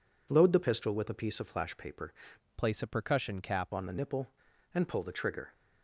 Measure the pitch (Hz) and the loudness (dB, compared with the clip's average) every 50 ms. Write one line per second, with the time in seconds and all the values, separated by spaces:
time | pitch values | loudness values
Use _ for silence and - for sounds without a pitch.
0 | _ _ _ _ _ _ 139 151 175 185 165 175 - 127 113 - - 110 101 107 | _ _ _ _ _ _ 8 8 8 8 6 4 4 2 0 0 -2 -2 -2 -2
1 | 107 - - - 113 107 - - 107 - - 85 82 87 - - - 71 - - | -2 -4 -4 -4 -4 -4 -4 -4 -8 -4 -2 -4 -4 -4 -6 -12 -12 -14 -10 -10
2 | 80 76 _ - - - - _ _ _ _ - - 113 107 - - - - 113 | -10 -10 _ -18 -20 -20 -20 _ _ _ _ -2 0 0 0 0 -4 -2 -2 -4
3 | - - 147 131 - - 101 95 - - 101 92 92 - - 95 95 92 92 - | 0 2 0 0 2 -2 -4 -6 -4 -2 -2 -2 -2 -2 -4 -6 -4 -4 -4 -4
4 | 139 - - 131 131 - _ _ _ _ _ _ _ _ - - - - - 104 | -4 -2 -2 -4 -4 -6 _ _ _ _ _ _ _ _ -2 -2 0 0 0 -2
5 | 85 92 92 - - 104 82 - 67 - _ _ _ _ _ _ | -2 -2 -6 -2 -2 -2 -2 -4 -12 -12 _ _ _ _ _ _